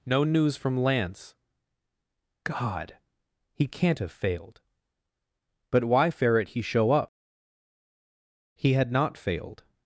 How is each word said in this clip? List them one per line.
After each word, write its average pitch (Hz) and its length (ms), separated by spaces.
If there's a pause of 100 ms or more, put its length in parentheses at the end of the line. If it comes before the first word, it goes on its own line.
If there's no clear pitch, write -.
No 131 180
news 156 340
from 131 240
Lance! 123 540 (1080)
God! 92 540 (560)
He 143 140
can't 170 320
have 87 120
failed! 92 500 (1080)
But 123 140
why 127 260
ferret 117 400
he 117 140
show 113 260
up?" 143 180 (1500)
He 135 180
had 131 180
not 135 240
failed. - 480 (220)